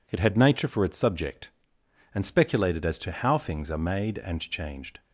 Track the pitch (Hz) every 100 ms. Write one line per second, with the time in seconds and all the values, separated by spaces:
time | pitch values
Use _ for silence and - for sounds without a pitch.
0 | _ 98 107 104 135 139 143 113 92 -
1 | 120 82 73 - - _ _ _ _ _
2 | _ 101 - - 165 120 95 82 82 -
3 | - - 123 147 - 78 73 78 85 98
4 | 107 104 - 82 - - 76 69 67 -
5 | _